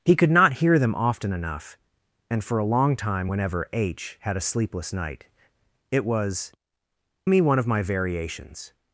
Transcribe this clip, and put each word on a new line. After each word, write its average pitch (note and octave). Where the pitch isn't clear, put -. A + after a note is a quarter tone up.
He F3
could D#3
not F3
hear E3
them A#2
often A2+
enough, E2
and A2+
for A#2
a G#2+
long B2+
time, F#2+
whenever F#2+
h -
had G2
a -
sleepless G#2
night, E2
it C3
was G#2
"Me F#3+
one C#3+
of A#2
my A2
variations. F#2